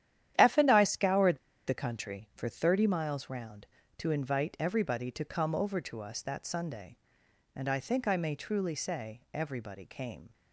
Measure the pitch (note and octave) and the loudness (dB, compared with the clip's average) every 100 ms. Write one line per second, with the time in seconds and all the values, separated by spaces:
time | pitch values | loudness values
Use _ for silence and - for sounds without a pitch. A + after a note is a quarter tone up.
0 | _ _ _ - A#3+ - D4 G#3+ G3+ - | _ _ _ 6 6 8 6 6 6 2
1 | F#3+ G3 F#3+ D3+ _ _ - C3 B2+ A2+ | 2 4 4 2 _ _ -4 -2 -4 -6
2 | - G2 G#2+ - A#2+ - E3 F#3+ G#3+ F3 | -8 -10 -12 -8 -8 0 2 4 2 2
3 | D#3 C#3+ - C3 A2+ G#2 - _ _ - | -2 -4 -6 -10 -10 -14 -20 _ _ -6
4 | E3 D3 C3 C#3 D3+ - E3+ A3 F#3 A#2+ | -2 -2 0 0 -2 -2 0 0 0 -2
5 | B2 - D3+ - D#3+ D#3+ G3+ F#3+ - A2+ | -4 -6 -6 -2 0 0 0 -2 -4 -10
6 | G#2 A2+ - C#3+ - E3+ E3+ A2+ F2+ - | -8 -8 -8 -8 -6 -6 -6 -8 -14 -20
7 | _ _ _ _ _ - C3+ C3+ - B3+ | _ _ _ _ _ -8 -2 -2 -2 -2
8 | A3 F#3 D#3+ D3 - G#3 F#3 D3+ - D#3+ | 0 0 -2 -4 -4 -2 -2 -4 -4 -6
9 | A2 A2 _ C#3 D3+ C3 A2 G2 F2+ - | -6 -12 _ -6 -4 -6 -8 -12 -14 -8
10 | B2+ D#2+ F2+ _ _ | -8 -8 -16 _ _